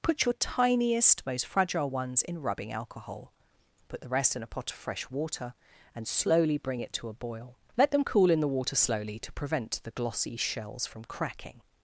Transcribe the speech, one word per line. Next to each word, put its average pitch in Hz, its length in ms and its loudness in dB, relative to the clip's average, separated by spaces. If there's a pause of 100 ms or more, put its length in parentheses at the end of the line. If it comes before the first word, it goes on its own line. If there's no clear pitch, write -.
Put - 240 2
your 160 80 2
tiniest, 247 920 4
most 127 180 -2
fragile 180 440 2
ones 127 340 -2
in 170 180 -6
rubbing 110 320 -2
alcohol. 113 580 -8 (560)
Put - 140 -8
the - 80 -12
rest 131 260 2
in 120 60 -4
a 110 60 -8
pot - 240 -6
of - 60 -14
fresh - 340 -6
water 127 420 -4 (400)
and 113 140 -8
slowly 160 500 4
bring 127 240 -4
it - 140 -6
to - 160 -6
a 107 40 -8
boil. 117 440 -8 (180)
Let 277 160 6
them 285 120 4
cool 185 260 6
in 160 100 6
the 151 80 2
water 135 280 0
slowly 107 440 0
to - 120 -10
prevent 139 520 -4
the 113 60 -6
glossy 120 460 -2
shells 110 500 -4
from 113 180 -12
cracking. - 580 -8 (220)